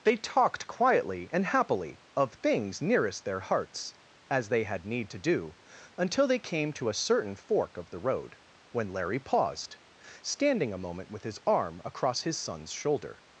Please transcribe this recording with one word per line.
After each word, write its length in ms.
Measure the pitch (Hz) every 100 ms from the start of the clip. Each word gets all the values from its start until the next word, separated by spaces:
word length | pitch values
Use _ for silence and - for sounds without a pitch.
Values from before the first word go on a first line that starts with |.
They 140 | 214 233
talked 480 | - 277 226 -
quietly 640 | - - 254 196 90 92 90
and 140 | 175
happily 560 | 185 269 240 110 80 - - -
of 160 | 135
things 480 | - 294 214 101 92
nearest 420 | 156 226 110 -
their 160 | 104 95
hearts, 540 | - 160 - - - - - - -
as 180 | 135 104
they 140 | 117
had 220 | 101 95
need 240 | 95 120 104
to 80 | 92
do, 380 | 156 151 80 - - - - -
until 300 | 185 269 269
they 120 | 254
came 340 | - 160 151
to 160 | - 120
a 40 |
certain 420 | 104 - 240 104
fork 420 | - - 202 95 -
of 140 | 87
the 80 | 92
road, 400 | 117 101 62 - - - -
when 180 | 120 104
Larry 300 | 92 87 123
paused, 580 | - 233 95 - - - - - - -
standing 500 | - - 285 240 127
a 40 | 92
moment 320 | 90 87 92
with 120 | 107
his 160 | 113 107
arm 360 | - 190 92 85
across 360 | - - 135 120
his 160 | 165 -
son's 320 | - 82 78
shoulder. 500 | - 147 139 65 - - -